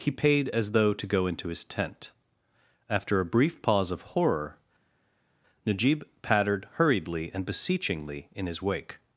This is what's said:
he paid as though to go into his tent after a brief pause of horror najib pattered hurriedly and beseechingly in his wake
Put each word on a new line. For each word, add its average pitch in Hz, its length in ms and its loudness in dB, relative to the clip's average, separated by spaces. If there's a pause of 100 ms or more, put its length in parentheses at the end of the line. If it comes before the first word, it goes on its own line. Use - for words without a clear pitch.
he - 80 -2
paid 143 400 2
as 110 220 0
though 107 240 4
to 104 100 -6
go 95 220 2
into 87 220 -4
his 85 140 -6
tent - 460 -6 (800)
after 101 300 0
a 92 60 2
brief 127 360 2
pause 98 300 2
of 85 100 -6
horror 92 560 -2 (1080)
najib 120 400 0 (160)
pattered 101 520 0
hurriedly 85 600 0
and 95 140 -6
beseechingly 78 880 -4
in 95 140 -6
his 82 140 -6
wake 95 380 -6 (180)